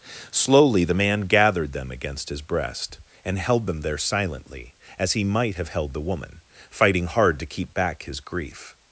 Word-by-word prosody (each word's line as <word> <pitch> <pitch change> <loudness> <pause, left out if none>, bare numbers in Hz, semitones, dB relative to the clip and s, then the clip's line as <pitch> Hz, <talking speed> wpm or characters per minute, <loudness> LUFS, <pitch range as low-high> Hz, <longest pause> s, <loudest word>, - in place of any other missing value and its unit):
Slowly 135 -7 +6
the 90 - +1
man 100 +3 +2
gathered 95 -7 +4
them 65 -3 -8
against 70 +3 -8
his 70 +1 -7
breast, 75 - -5 0.2
and 95 +1 -3
held 120 +2 0
them 80 -5 -5
there 75 - -4
silently, 95 -10 -4 0.2
as - - +1
he 105 -3 0
might 110 0 0
have 90 -4 -6
held 75 -5 -5
the 75 - -7
woman, 85 -2 -7 0.3
fighting 90 -3 +3
hard 80 - +2
to - - -7
keep - - -8
back - - -2
his - - -9
grief. - - -10
90 Hz, 180 wpm, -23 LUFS, 75-105 Hz, 0.3 s, Slowly